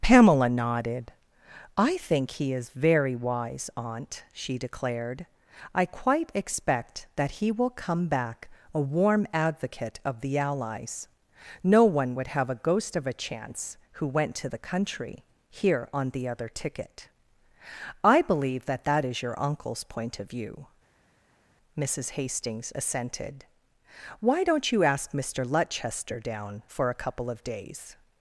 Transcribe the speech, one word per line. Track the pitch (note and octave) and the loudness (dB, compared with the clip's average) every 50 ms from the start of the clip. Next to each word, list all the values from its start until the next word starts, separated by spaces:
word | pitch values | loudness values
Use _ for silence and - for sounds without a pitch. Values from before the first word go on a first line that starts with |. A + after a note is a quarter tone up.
Pamela | - - B3 B3 A#3 G3+ D#3 C3+ B2+ A#2+ | 8 10 10 12 12 10 10 8 4 4
nodded. | B2 B2 A#2 A#2+ A#2+ A#2+ A#2 A#2 A#2+ B2+ A#2+ - - _ _ _ _ _ _ - - - - - _ | 2 0 0 0 -2 -2 -2 -4 -4 -6 -8 -12 -18 _ _ _ _ _ _ -20 -20 -20 -20 -6 _
"I | - G#3 C#4+ F#4 | 2 2 2 2
think | F4+ - - E3 C#3 C3 - | -2 0 0 0 0 0 -2
he | - - D3+ C3+ C3 | -4 -4 -2 -2 -2
is | B2+ A#2+ - | -4 -6 -8
very | - C3 C3+ D#3+ E3 D3+ C#3 C3 B2+ | -4 2 4 6 6 6 4 2 -2
wise, | A#2+ A#2+ A#2+ B2 A#2+ A#2+ A#2 C3 B2+ - - _ | -2 -2 -2 -2 -2 -4 -6 -6 -8 -10 -8 _
aunt," | A#2+ A#2 A#2 A2+ A#2 - _ - - - _ _ | -8 -8 -6 -8 -8 -10 _ -14 -16 -16 _ _
she | - - - C3 | -12 -6 -6 -6
declared. | B2 B2+ B2 - - - B2+ A#2+ A#2 A#2 A#2+ B2+ D3 F3 _ _ _ _ _ - - - - - | -6 -6 -8 -8 -6 -4 -4 -2 -4 -4 -6 -8 -10 -12 _ _ _ _ _ -20 -20 -20 -4 0
"I | F#3 F#3 | 0 0
quite | - - - - B3+ C4+ D#4+ D#4+ - - | 0 -2 -2 2 2 2 2 0 -2 -4
expect | G3+ G3 - - - - - C#3 A#2 - - _ - - _ _ | -4 -4 -4 -8 -4 0 0 0 0 -2 -8 _ -16 -16 _ _
that | - C#3+ C#3+ - - | -2 -2 -2 0 -2
he | G#3 A3 | 0 0
will | A3 A3 B3 B3+ | 2 2 0 -2
come | B3 - - - E3+ E3+ F3+ | -2 -6 -4 -2 0 0 2
back | D#3+ D3 C3 B2 A#2 A#2 _ - - - - - - - | 2 0 0 0 -4 -8 _ -18 -20 -20 -20 -20 -4 -2
a | D#3 | -2
warm | C#3+ C3+ D3 E3+ F#3+ G#3 G#3+ G#3+ G3+ - | -2 0 2 4 4 4 4 4 2 0
advocate | - D#3+ D#3 D#3+ D3+ - - B2 - - A#2+ A2 _ - _ | 0 0 0 0 0 -2 -8 -8 -6 -8 -8 -8 _ -4 _
of | C#3+ B2+ A2 | -4 -4 -4
the | - C#3 C3+ C#3+ | -4 -2 0 0
Allies. | C#3+ C#3+ C#3+ C#3 A#2+ A2 A2 G#2 A#2 - - - - _ _ _ _ _ _ - - - - - - | 0 0 -2 -2 -4 -4 -6 -8 -8 -10 -10 -12 -12 _ _ _ _ _ _ -20 -20 -20 -16 -2 4
No | F3+ G#3 A3 A#3 | 6 8 8 8
one | G#3+ D#3+ C#3+ C3 B2+ B2 | 8 6 2 0 0 -2
would | B2+ C3 | -4 -6
have | - - D3 C3 A#2+ | -2 0 0 0 0
a | B2+ A2+ | -2 -2
ghost | - D#3+ F3 A3 - - - | 0 2 2 2 0 -2 -6
of | E3+ C3 | -4 -4
a | C3+ A#2+ | -4 -6
chance | - - - B2+ A2+ A2 - A2+ - - - - - _ _ _ | -6 -8 -10 -8 -10 -10 -12 -10 -10 -10 -12 -12 -16 _ _ _
who | - D#3 | -4 -4
went | C#3+ C3 D#3 D3+ - - | 0 2 0 0 0 -4
to | - - | -8 -6
the | C3 A#2 | -6 -8
country | A2+ - - - F3+ G3+ - - - B2 B2 - - _ _ _ _ _ _ | -8 -8 -4 -2 -2 -2 -2 -4 -8 -10 -10 -10 -14 _ _ _ _ _ _
here | - - - G3 E3 B2 B2 - | -6 2 4 4 4 4 0 -4
on | - C#3+ C3+ C3 | -2 -2 -2 -2
the | - C3+ B2 B2 | -2 -4 -4 -4
other | A#2+ - A#2+ | -4 -6 -8
ticket." | A2+ _ - - D3+ _ - - - _ - - _ _ _ _ _ _ _ _ _ _ _ - - - - - - - - | -10 _ -6 -6 -6 _ -6 -10 -10 _ -20 -20 _ _ _ _ _ _ _ _ _ _ _ -20 -18 -16 -14 -14 -14 -8 4
"I | - G3+ B3+ E4 | 6 8 8 8
believe | E4 - F#3 D3 C#3 C3 B2+ B2+ - | 6 4 2 2 2 0 -2 -2 -2
that | - C3+ - - | -2 -4 -2 2
that | D3 D3 D3+ C#3 | 2 2 2 2
is | B2+ A#2+ - | 0 -2 -4
your | - A#2+ A2+ | -4 -4 -4
uncle's | - C3+ C#3+ D3 - - C#3 A#2 - - | -2 -2 -2 -2 -2 -4 -6 -6 -6 -10
point | _ - A#2+ A2+ B2+ - | _ -8 -6 -6 -6 -6
of | - G2 - | -8 -10 -8
view," | - B2 A2 G#2 - - C3+ _ _ _ _ _ _ _ _ _ _ _ _ _ _ _ _ _ _ _ _ _ _ | -8 -8 -8 -8 -10 -14 -16 _ _ _ _ _ _ _ _ _ _ _ _ _ _ _ _ _ _ _ _ _ _
Missus | D#3 C#3+ B2+ - - C3 - | -6 -4 -4 -4 -6 -6 -8
Hastings | - - C3+ B2+ - - - B2 A2 A2+ A#2+ - - | -6 -6 -6 -4 -6 -6 -6 -6 -8 -8 -10 -8 -8
assented... | C#3 - - - C3 A#2+ A#2+ - - - C#3+ C#3 C3+ - _ _ _ _ _ _ _ _ _ - - - - - - | -6 -4 -4 -4 -4 -4 -6 -6 -8 -8 -10 -10 -14 -20 _ _ _ _ _ _ _ _ _ -20 -20 -18 -18 -12 0
"Why | G#3 A#3 C#4 F4 | 2 2 2 4
don't | F#4+ F4+ D#4+ D4+ - - | 2 2 2 2 2 0
you | A#3+ G#3+ | 2 4
ask | E3+ C#3+ C#3 C#3 - - - | 4 4 4 0 -4 -4 -4
Mister | C#3+ C3 - - - B2+ | -4 -4 -4 -4 -4 -2
Lutchester | B2 C#3+ D#3+ E3+ - - - - A#2 - - - - A2+ A#2+ | 0 2 0 0 0 -4 -6 -6 -6 -6 -6 -8 -8 -10 -8
down | A2 B2 A2 G#2+ G#2 G2+ G2+ G#2 _ | -6 -8 -8 -6 -8 -10 -10 -12 _
for | _ - - C3+ B2 | _ -4 -2 -2 -2
a | A#2+ - | -2 -4
couple | - C3+ - - B2 B2 | -6 -6 -6 -4 -6 -6
of | A#2+ A2+ _ | -6 -8 _
days?" | B2 A2+ G2+ - - - - - - - _ _ _ _ _ | -8 -8 -8 -10 -12 -14 -16 -16 -18 -20 _ _ _ _ _